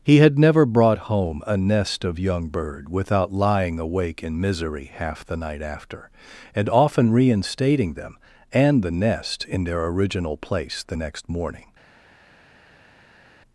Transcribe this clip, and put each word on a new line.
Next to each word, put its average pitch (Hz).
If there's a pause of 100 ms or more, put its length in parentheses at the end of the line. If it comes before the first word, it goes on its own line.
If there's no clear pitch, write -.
He 147
had 143
never 156
brought 113
home 90
a 104
nest 98
of 87
young 90
bird 76
without 95
lying 98
awake 82
in 80
misery 80
half 78
the 85
night 78
after, - (460)
and 104
often 120
reinstating 123
them - (340)
and 139
the 87
nest 92
in -
their 85
original 87
place -
the 92
next 80
morning. 85 (1900)